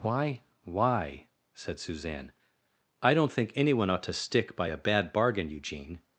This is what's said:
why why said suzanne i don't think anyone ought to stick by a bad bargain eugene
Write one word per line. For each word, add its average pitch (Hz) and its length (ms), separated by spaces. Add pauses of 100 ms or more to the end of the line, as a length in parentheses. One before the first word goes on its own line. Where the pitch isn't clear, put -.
why 127 400 (220)
why 90 640 (260)
said - 260
suzanne 78 520 (720)
i 127 120
don't 156 180
think 113 240
anyone 135 340
ought 90 140
to - 100
stick - 420
by 87 140
a 78 100
bad 101 340
bargain 104 380
eugene 76 540 (180)